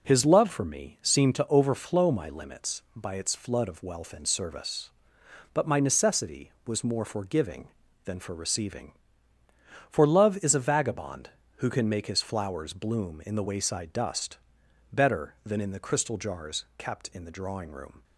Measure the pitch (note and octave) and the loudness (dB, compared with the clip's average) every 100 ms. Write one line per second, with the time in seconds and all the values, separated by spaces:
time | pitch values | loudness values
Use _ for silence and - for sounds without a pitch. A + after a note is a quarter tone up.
0 | - C3+ C#3 F#3+ A3 - E2+ D2 C#2 - | 6 6 8 8 6 -2 -8 -8 -14 -6
1 | - - C3+ B2 C#3+ C#3+ C#3 B2 - F3 | 4 6 6 4 4 4 4 0 0 2
2 | F3+ A2 D#2 D2 C#2 - - - _ A#2 | 2 0 -4 -10 -12 -10 -8 -10 _ -10
3 | G#2 F#2+ F#2+ - - A#2+ G#2 E2+ F#2 E2+ | -8 -4 -4 -6 -2 -2 -2 -6 -10 -10
4 | E2 - - - F2 D2+ - - - _ | -12 -8 -4 -2 -4 -8 -10 -10 -12 _
5 | _ _ - - - - D#3+ C#3+ C#3 - | _ _ -20 -20 -6 -4 2 2 4 4
6 | - - F2+ C#2 D2+ _ - A2 B2 A2+ | 2 2 -4 -10 -16 _ -6 -4 -2 -2
7 | G#2+ G#2+ F#2+ D#3 A2+ C2 - _ _ _ | -2 -6 -2 0 0 -6 -16 _ _ _
8 | - F2+ - E2 E2 - G2+ D#2 B1+ _ | -10 -8 -8 -8 -4 -4 -4 -8 -16 _
9 | _ _ _ _ _ _ _ - - - | _ _ _ _ _ _ _ -20 -2 6
10 | D3 E3+ G#3 F#3 D3+ C#3+ B2 D3 B2+ - | 6 8 6 4 2 2 4 2 2 -4
11 | D2 C2 - _ _ - B2+ C3 A2 G#2+ | -10 -12 -16 _ _ -4 0 2 2 0
12 | - G2 - A2 G2+ F2 D#2 F#2 G#2+ A2+ | -2 -4 -2 -2 -2 -4 -8 -6 -2 -2
13 | F#2 D#2 G2 G#2+ G2 G2 - F#2 E2 A#2 | -2 -8 -4 -2 -2 -2 -4 -4 -6 -4
14 | G#2+ - - - _ _ _ _ _ G#2+ | -4 -4 -10 -12 _ _ _ _ _ 2
15 | C#3 F#2 C#2+ _ G#2+ G#2 G2+ F#2+ - C#3 | 4 4 -6 _ -4 -4 -2 -6 -2 -2
16 | - G#2+ G#2+ F2+ D#2 - - - - G#2+ | -2 -4 -6 -8 -8 -8 -10 -10 -8 -8
17 | - G2 E2+ E2 F#2+ G2 D#2+ C#2+ C2+ - | -12 -12 -12 -8 -6 -6 -8 -10 -14 -18
18 | _ | _